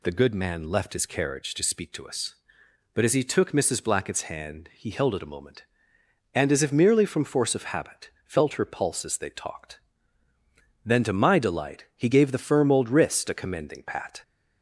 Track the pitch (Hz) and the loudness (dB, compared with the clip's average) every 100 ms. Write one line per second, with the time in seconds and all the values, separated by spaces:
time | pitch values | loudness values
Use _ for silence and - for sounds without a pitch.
0 | 90 87 127 101 92 85 80 101 - - | -4 2 2 2 -4 -4 -2 -2 -2 -6
1 | - - 76 67 - - - - 85 - | -6 -4 -4 -6 -12 -6 -6 -6 -10 -12
2 | 67 - - _ _ _ _ _ _ - | -12 -10 -10 _ _ _ _ _ _ 0
3 | 113 131 123 - 185 147 - 120 113 98 | 2 2 2 2 2 2 2 -2 0 0
4 | - 95 - 80 76 76 82 _ 113 - | 0 -6 -6 -8 -8 -12 -18 _ -10 -2
5 | 139 98 73 71 71 - _ _ _ _ | 0 0 -8 -14 -16 -20 _ _ _ _
6 | _ _ _ 123 139 143 147 143 190 226 | _ _ _ 0 2 2 2 4 6 4
7 | 202 160 143 135 113 101 - 82 67 - | 2 0 -2 0 0 -2 -6 -8 -8 -18
8 | - _ _ - 147 - 104 - 90 - | -20 _ _ 2 2 0 -6 -2 -4 -4
9 | 76 - 73 - - - - - _ _ | -8 -8 -8 -10 -12 -12 -20 -20 _ _
10 | _ _ _ _ _ _ _ _ - 120 | _ _ _ _ _ _ _ _ 0 2
11 | 107 95 139 190 110 82 73 - - _ | 2 2 4 4 2 -2 -6 -12 -20 _
12 | 123 135 143 123 - 147 143 135 117 143 | 4 4 4 0 2 4 6 4 4 4
13 | 143 - - 85 95 87 76 - - - | 4 0 -4 -6 -6 -8 -8 -14 -10 -10
14 | - - _ _ _ _ | -10 -18 _ _ _ _